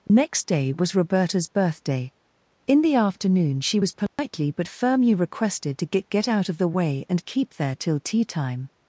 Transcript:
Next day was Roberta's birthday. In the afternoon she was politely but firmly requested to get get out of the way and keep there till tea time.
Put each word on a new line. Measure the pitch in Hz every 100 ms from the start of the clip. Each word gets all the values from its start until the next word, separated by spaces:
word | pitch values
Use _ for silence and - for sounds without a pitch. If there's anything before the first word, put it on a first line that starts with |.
Next | - 220 311 - -
day | 160 131
was | 156 175
Roberta's | 190 175 190 180 185 165
birthday. | 202 185 156 - 131 127 _ _ _ _ _
In | - 285
the | 311
afternoon | 269 208 - 196 185 156 135
she | - 214
was | 190
politely | - 202 - 285 - 147
but | - 175
firmly | - 247 262 240
requested | 190 175 - 214 - 147 139
to | 165
get | 190 -
get | 202 226
out | 214 180
of | 160
the | 175
way | 180 165 139 -
and | 180
keep | - 269 269
there | - 139 131
till | 175 151
tea | - 220
time. | 226 160 131 123 135 _